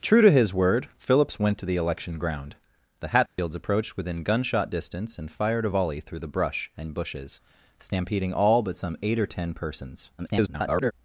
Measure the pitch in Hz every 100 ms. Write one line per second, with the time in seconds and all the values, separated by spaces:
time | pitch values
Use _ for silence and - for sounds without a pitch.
0 | - 226 220 143 107 92 92 113 - _
1 | - 135 147 - 104 101 90 90 82 82
2 | - 80 82 73 71 - _ _ _ _
3 | 80 123 123 - 85 82 - 104 110 -
4 | 87 85 82 113 127 110 - 85 - 87
5 | 110 - 80 - 107 117 110 95 87 76
6 | - 82 76 92 80 - - - 80 76
7 | 85 71 67 - _ _ _ _ - 95
8 | 90 98 92 82 104 120 101 85 90 82
9 | 107 113 104 - 85 80 80 - 65 69
10 | - - 87 107 101 - - - 240 -